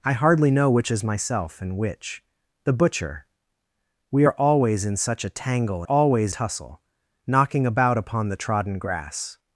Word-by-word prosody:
I 135 - +1
hardly 150 +2 +4
know 140 0 +4
which 120 -1 +2
is 115 -2 -2
myself 105 -5 -4
and 95 0 -7
which 110 0 -6 0.4
the 140 - +1
butcher, 85 - -1 0.8
we 140 +2 +4
are 145 -2 +6
always 130 -8 +2
in 100 -1 -3
such 115 +3 -2
a 100 - -5
tangle 115 -6 -3
always 120 -4 +2
tussle, - - -7 0.5
knocking 135 +1 +3
about 125 0 +2
upon 110 0 -3
the 95 - -5
trodden 100 -1 -3
grass. - - -6
115 Hz, 155 wpm, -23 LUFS, 100-135 Hz, 0.8 s, are